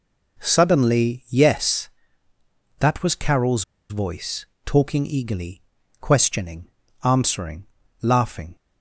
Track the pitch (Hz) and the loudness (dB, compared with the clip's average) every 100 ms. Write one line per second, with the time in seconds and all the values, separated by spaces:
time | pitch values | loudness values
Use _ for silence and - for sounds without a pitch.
0 | _ _ _ - - - 175 160 120 120 | _ _ _ -12 -2 2 4 4 4 2
1 | 117 123 _ 123 147 - - - - _ | 0 -4 _ 4 4 4 -4 -6 -8 _
2 | _ _ _ _ _ _ _ _ 139 - | _ _ _ _ _ _ _ _ 0 2
3 | 180 - - 139 123 120 - _ _ 104 | -4 -2 0 2 2 -2 -4 _ _ -4
4 | 95 90 - - - _ - 143 135 147 | -4 -6 -10 -12 -14 _ 2 2 2 -2
5 | 143 143 117 98 87 92 _ _ _ _ | -2 -6 -4 -6 -6 -12 _ _ _ _
6 | - 135 - - 85 82 87 _ _ _ | 2 2 2 -4 -8 -12 -18 _ _ _
7 | 127 131 120 - 82 80 - _ _ _ | 0 2 0 -4 -8 -10 -16 _ _ _
8 | 113 123 110 - 80 87 _ _ | 0 0 0 -8 -14 -18 _ _